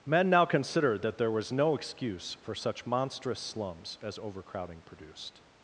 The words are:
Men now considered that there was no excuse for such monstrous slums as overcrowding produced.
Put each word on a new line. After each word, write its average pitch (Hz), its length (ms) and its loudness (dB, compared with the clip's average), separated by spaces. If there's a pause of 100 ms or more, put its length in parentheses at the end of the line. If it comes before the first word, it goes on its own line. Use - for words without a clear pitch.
Men 175 260 4
now 175 140 8
considered 139 580 2
that 113 160 0
there 113 140 2
was 110 200 -2
no 143 240 2
excuse - 680 -6
for 104 140 -8
such - 300 -4
monstrous 127 540 -2
slums 90 640 -8
as 104 160 -8
overcrowding 92 640 -10
produced. - 600 -18 (220)